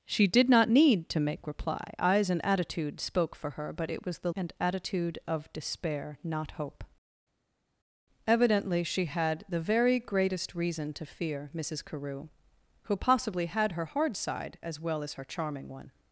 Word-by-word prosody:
She 205 - +4
did 245 +7 +6
not 230 -2 +8
need 240 - +7
to 160 - 0
make 150 +1 -2
reply; 155 +1 -5
eyes 190 +2 +4
and 175 -2 0
attitude 175 -6 -1
spoke 175 -4 -1
for 150 - -6
her. 150 +1 -7
But 160 0 -4
it - - -6
was 180 -3 -5
the 175 -1 -2
and 180 -3 -4
attitude 180 -2 -1
of 160 -1 -4
despair, 150 -1 -5
not 155 -2 -4
hope. 150 -2 -8 1.4
Evidently 210 -6 +4
she 180 +1 0
had 160 +3 -1
the 170 -3 -2
very 240 +8 +4
greatest 190 -5 -1
reason 165 -3 -3
to 160 - -9
fear 145 -2 -5
Missus 155 -2 -4
Carew, 140 0 -8 0.6
who 205 -2 -1
possibly 215 -8 +2
had 215 +1 0
her 165 0 -3
hard 285 - -1
side - - -5
as 160 -2 -7
well 160 -2 -2
as 150 0 -6
her 135 - -10
charming 150 -1 -6
one. 135 0 -13
170 Hz, 170 wpm, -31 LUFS, 155-195 Hz, 1.4 s, not